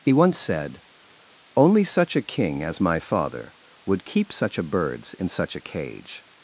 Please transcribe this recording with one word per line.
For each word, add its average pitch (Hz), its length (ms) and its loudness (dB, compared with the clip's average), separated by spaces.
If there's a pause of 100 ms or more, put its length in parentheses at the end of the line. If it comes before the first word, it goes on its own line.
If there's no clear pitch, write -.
He 135 100 4
once 170 240 6
said: 73 440 -6 (720)
"Only 190 280 6
such - 320 0
a 147 60 2
king 76 420 -2
as 80 160 -6
my 85 200 2
father 65 560 -4 (300)
would 95 180 0
keep - 280 -2
such - 260 -4
a 95 60 -4
birds 73 500 -4
in 90 140 -4
such - 280 -4
a 73 40 -10
cage." 58 640 -12 (200)